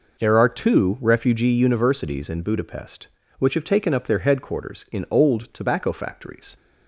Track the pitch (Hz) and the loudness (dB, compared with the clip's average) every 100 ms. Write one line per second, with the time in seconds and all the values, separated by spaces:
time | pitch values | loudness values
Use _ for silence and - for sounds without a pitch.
0 | _ _ 110 110 120 - 226 196 92 120 | _ _ 2 4 4 2 2 4 2 0
1 | 117 113 127 117 120 120 123 117 123 135 | 2 2 2 0 0 2 2 2 0 0
2 | 80 71 - 85 87 107 - - - - | -4 -6 -6 -6 -4 -4 -6 -12 -14 -18
3 | - _ _ _ 135 160 - 208 180 131 | -20 _ _ _ 0 0 0 0 0 -2
4 | - 101 110 139 - 78 - - - 98 | 0 0 2 0 -2 -8 -8 -16 -10 -8
5 | - 123 151 113 117 - 107 175 - - | 0 4 4 2 -6 -8 -4 -2 -4 -4
6 | - - - - - - _ _ | -10 -12 -18 -18 -20 -20 _ _